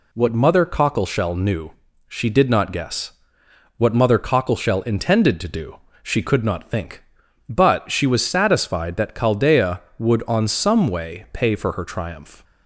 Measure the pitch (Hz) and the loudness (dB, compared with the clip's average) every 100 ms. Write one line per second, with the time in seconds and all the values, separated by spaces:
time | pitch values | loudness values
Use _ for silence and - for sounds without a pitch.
0 | _ 110 117 113 139 180 175 - 147 117 | _ 0 0 4 4 4 0 2 0 2
1 | 95 - 87 87 98 85 80 _ _ _ | -2 -2 -2 0 0 -2 -6 _ _ _
2 | _ - 117 110 131 110 90 87 80 - | _ -6 2 4 4 2 0 -6 -8 -10
3 | - _ _ _ _ _ _ _ 113 117 | -12 _ _ _ _ _ _ _ 2 4
4 | 127 117 - 131 - 113 - 95 120 101 | 4 4 2 0 0 -2 0 -2 -2 -4
5 | - 208 180 85 85 80 73 - _ _ | 2 4 4 2 -6 -8 -12 -16 _ _
6 | - - - 135 110 87 - 117 - - | -4 -4 0 0 0 -4 -6 -6 -6 -16
7 | _ _ _ _ - 113 185 95 - - | _ _ _ _ -8 2 2 2 -4 -2
8 | 139 120 - 180 208 175 - 85 85 90 | 0 0 0 -2 0 0 0 -4 -4 -4
9 | 104 - 117 101 143 151 90 90 _ - | -6 -2 -2 0 2 2 2 -4 _ -6
10 | 113 117 - 113 110 - 202 226 151 87 | 0 0 0 -2 -2 -2 0 2 2 -2
11 | 82 87 - - 120 104 95 87 85 - | -8 -12 -14 -2 -2 0 -4 -6 -8 -8
12 | 85 76 69 - _ _ | -8 -12 -18 -20 _ _